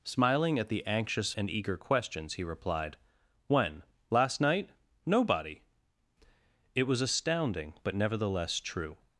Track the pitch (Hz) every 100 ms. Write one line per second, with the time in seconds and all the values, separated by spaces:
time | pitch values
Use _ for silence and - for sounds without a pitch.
0 | - - 127 139 165 139 107 107 - 110
1 | 110 - 104 - 101 104 101 90 - 131
2 | - - 78 - 85 80 92 80 78 -
3 | _ _ _ _ _ 139 90 76 - _
4 | _ 117 131 - 147 180 - _ _ _
5 | - 220 233 85 78 76 _ _ _ _
6 | _ _ - _ _ _ _ - 127 123
7 | 131 - - 165 147 87 76 - 104 98
8 | 104 107 104 92 82 - - 92 78 76
9 | _